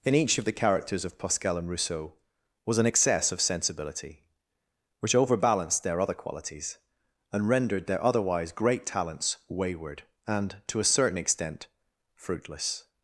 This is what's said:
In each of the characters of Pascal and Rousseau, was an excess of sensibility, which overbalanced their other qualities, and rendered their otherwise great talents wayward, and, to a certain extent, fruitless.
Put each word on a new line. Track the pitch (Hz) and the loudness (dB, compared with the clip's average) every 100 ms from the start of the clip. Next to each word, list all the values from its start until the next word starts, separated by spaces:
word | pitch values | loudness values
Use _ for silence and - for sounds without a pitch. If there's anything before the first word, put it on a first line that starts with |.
In | 139 | 4
each | 143 143 - | 4 4 0
of | |
the | 110 | 0
characters | - 110 95 - 95 | 2 2 2 0 -4
of | 90 - | -4 -6
Pascal | 92 - 98 87 | -4 -2 0 -2
and | 85 | -4
Rousseau, | 87 - 82 78 _ _ _ _ _ | -4 -4 -4 -8 _ _ _ _ _
was | - 113 | 0 2
an | 113 | 4
excess | - 139 90 - | 4 2 2 0
of | 90 | -2
sensibility, | - 87 - 78 76 - 73 76 _ _ _ _ _ _ _ _ | -2 0 -4 -4 -8 -8 -12 -16 _ _ _ _ _ _ _ _
which | 110 | 2
overbalanced | 123 127 117 120 104 82 - | 4 4 4 4 2 0 -2
their | 92 85 | -2 0
other | 98 | 0
qualities, | 90 - 71 - 76 - - _ _ _ _ _ | -2 -8 -10 -12 -12 -12 -14 _ _ _ _ _
and | 101 104 | -2 2
rendered | 127 120 98 82 | 2 2 -2 0
their | 92 | 2
otherwise | 120 120 95 87 85 | 2 2 2 0 -2
great | - 113 135 - | 0 0 0 -2
talents | 101 82 76 - - _ | -4 -4 -4 -6 -6 _
wayward, | 85 92 85 78 71 - _ - | -4 -2 -4 -10 -12 -18 _ -4
and, | 104 101 - - | -2 -2 -6 -6
to | 110 | -2
a | |
certain | 104 - 127 | 2 4 2
extent, | 87 87 - 80 76 - _ _ _ _ | 0 -2 -2 -4 -8 -16 _ _ _ _
fruitless. | _ - 90 - 76 - - - _ | _ -6 -6 -6 -8 -6 -6 -14 _